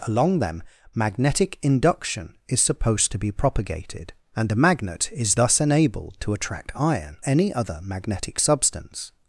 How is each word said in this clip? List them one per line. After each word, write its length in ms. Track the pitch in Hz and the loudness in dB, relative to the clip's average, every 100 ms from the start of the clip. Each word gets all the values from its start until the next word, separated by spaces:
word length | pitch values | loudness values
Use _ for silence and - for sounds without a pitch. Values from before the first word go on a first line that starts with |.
| - | 0
Along 320 | 110 160 185 | 2 2 2
them 240 | 92 82 - _ - | 0 -4 -14 _ -8
"magnetic 640 | 113 107 98 139 - 190 - | -2 -2 0 0 2 -2 0
induction" 720 | 147 135 160 - - - 80 - - | 2 4 4 0 -6 -8 -10 -18 -4
is 140 | 123 | 0
supposed 500 | - 147 117 107 - | 2 2 2 2 0
to 80 | 101 | 0
be 120 | 104 | -4
propagated, 800 | - 135 - 101 80 - - 87 - _ | 0 0 0 -2 -8 -8 -12 -14 -18 _
and 160 | - 110 | -4 0
a 40 | |
magnet 560 | 110 165 165 98 80 - | 4 4 4 -2 -4 -6
is 240 | 160 110 | -2 0
thus 260 | 120 120 - | 2 4 4
enabled 580 | 147 147 151 85 82 - | 4 4 4 0 -12 -8
to 120 | - | -4
attract 380 | 104 - 80 - | -4 -6 -8 -10
iron 420 | - 151 123 73 73 | -2 0 -2 -6 -10
any 280 | - 139 202 | 0 2 2
other 280 | - 107 78 | -2 -4 -6
magnetic 560 | 95 95 107 95 - - | -8 -6 -6 -6 -6 -2
substance. 760 | - 147 - 85 73 - - _ | 2 2 0 -2 -12 -14 -16 _